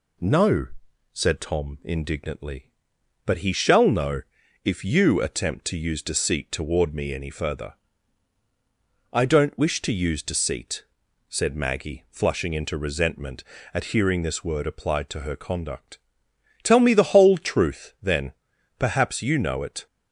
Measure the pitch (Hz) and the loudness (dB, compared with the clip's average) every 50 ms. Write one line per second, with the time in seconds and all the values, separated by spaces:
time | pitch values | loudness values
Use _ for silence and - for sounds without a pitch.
0 | _ _ _ _ - 95 135 165 202 214 123 78 64 - - - - _ _ _ | _ _ _ _ -2 0 2 4 4 4 2 0 -2 -6 -10 -14 -14 _ _ _
1 | _ _ _ - - 90 78 - - - 82 76 73 71 71 - - - 85 80 | _ _ _ 0 0 0 0 0 -4 -4 -4 -4 -4 -6 -10 -12 -6 -4 -4 -4
2 | 76 78 78 71 - 80 73 - - 73 69 65 - _ _ _ _ _ _ _ | -2 -4 -6 -6 -6 -10 -10 -8 -10 -10 -10 -12 -14 _ _ _ _ _ _ _
3 | _ _ _ _ _ - 95 82 82 98 90 - - - 165 220 247 202 117 85 | _ _ _ _ _ -4 -4 0 0 -2 -2 0 2 4 6 6 6 4 4 2
4 | 73 71 71 67 - _ _ _ _ _ _ _ _ 98 90 - - 92 123 185 | 0 -2 -4 -6 -8 _ _ _ _ _ _ _ _ -4 -4 -2 -4 0 2 4
5 | 202 160 101 67 - - _ - 101 82 69 60 _ - 95 82 78 82 80 76 | 4 4 4 2 0 -2 _ -4 -4 -4 -4 -6 _ -8 -6 -4 -4 -4 -4 -4
6 | - - 78 - - - 90 73 67 _ - - 80 73 85 87 87 78 73 73 | -6 -6 -6 -4 -2 -2 -2 -4 -4 _ -8 -8 -4 -2 0 0 0 0 -2 -6
7 | 71 71 67 67 69 69 - - 85 76 71 60 62 50 - _ _ _ _ _ | -6 -6 -6 -8 -10 -12 -8 -6 -6 -6 -4 -6 -10 -14 -16 _ _ _ _ _
8 | _ _ _ _ _ _ _ _ _ _ _ _ _ _ _ _ _ _ _ _ | _ _ _ _ _ _ _ _ _ _ _ _ _ _ _ _ _ _ _ _
9 | _ _ - 120 127 127 160 151 147 147 - - 143 165 - - - - 110 90 | _ _ 0 0 2 6 6 4 4 4 0 0 0 0 0 -4 -4 -4 -2 0
10 | 87 85 80 73 - - - - - - 71 58 - _ - - _ _ _ _ | 0 0 0 -2 -6 -6 -4 -4 -2 -2 -4 -6 -6 _ -12 -12 _ _ _ _
11 | _ _ _ _ _ _ - - 87 76 69 78 71 65 65 67 - 76 71 - | _ _ _ _ _ _ -4 -4 -2 -2 -2 -4 -4 -4 -4 -4 -6 -10 -12 -12
12 | _ _ _ - 107 85 76 - - 87 80 78 78 - 85 76 73 73 71 80 | _ _ _ 0 0 0 0 0 -4 -4 -4 -4 -4 -4 -6 -4 -4 -6 -2 0
13 | 85 82 - - 71 69 64 - - - - - - - - 87 - - - 113 | 0 0 -2 -6 -12 -12 -12 -14 -18 -20 -20 -20 -20 -8 -8 -8 -6 -2 0 2
14 | 101 95 92 90 82 80 - - - 85 78 73 73 76 - - - 85 76 73 | 2 2 0 0 -2 -4 -6 -6 -6 -6 -4 -4 -4 -6 -8 -6 -4 -2 -2 -2
15 | 71 _ - 76 71 76 71 - - - 92 87 82 76 65 - _ _ - _ | -4 _ -10 -10 -8 -8 -8 -10 -6 -6 -6 -6 -4 -8 -10 -12 _ _ -20 _
16 | _ _ _ _ _ _ _ _ _ _ _ _ _ - 226 247 240 247 226 196 | _ _ _ _ _ _ _ _ _ _ _ _ _ 4 6 6 6 6 6 4
17 | 190 - - 196 190 196 196 170 - - - - 90 73 67 - - - _ _ | 4 8 8 8 8 8 6 4 -2 -2 2 2 2 2 0 -6 -18 -20 _ _
18 | - 95 85 73 69 67 - _ _ _ _ _ _ _ _ _ 135 117 - 139 | -2 0 0 0 0 -6 -10 _ _ _ _ _ _ _ _ _ -2 0 2 0
19 | 123 - - - 107 123 160 147 95 71 65 67 71 - _ - - _ _ _ | 0 0 -2 -6 -2 -2 0 0 0 -2 -2 -4 -6 -6 _ -14 -18 _ _ _
20 | _ _ | _ _